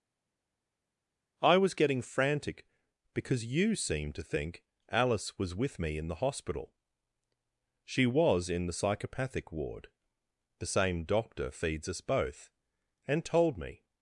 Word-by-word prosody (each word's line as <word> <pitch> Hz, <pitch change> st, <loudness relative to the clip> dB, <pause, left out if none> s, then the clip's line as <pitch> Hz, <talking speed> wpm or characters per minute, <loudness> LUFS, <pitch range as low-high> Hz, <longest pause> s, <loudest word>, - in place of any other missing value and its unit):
"I 175 Hz, -, +9 dB
was 190 Hz, -2 st, +4 dB
getting 140 Hz, -5 st, +3 dB
frantic 140 Hz, +4 st, -1 dB, 0.5 s
because 125 Hz, -4 st, -2 dB
you 185 Hz, -, +2 dB
seemed 75 Hz, -, -2 dB
to -, -, -8 dB
think 80 Hz, +4 st, -5 dB, 0.3 s
Alice 120 Hz, -5 st, +2 dB
was 95 Hz, -3 st, -3 dB
with 130 Hz, +6 st, -3 dB
me 80 Hz, -3 st, -3 dB
in 80 Hz, +1 st, -6 dB
the 85 Hz, -, -5 dB
hospital. -, -, -4 dB, 1.1 s
She 130 Hz, -, +3 dB
was 120 Hz, -, +4 dB
in 85 Hz, 0 st, -1 dB
the 85 Hz, -, -3 dB
psychopathic 125 Hz, +8 st, -3 dB
ward. -, -, -8 dB, 0.7 s
The -, -, -6 dB
same 90 Hz, -4 st, +1 dB
doctor 110 Hz, +7 st, -1 dB
feeds 80 Hz, -2 st, -4 dB
us -, -, -5 dB
both, -, -, -2 dB, 0.6 s
and 150 Hz, +4 st, +1 dB
told 165 Hz, -2 st, +3 dB
me. -, -, -11 dB
115 Hz, 135 wpm, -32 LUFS, 85-140 Hz, 1.1 s, I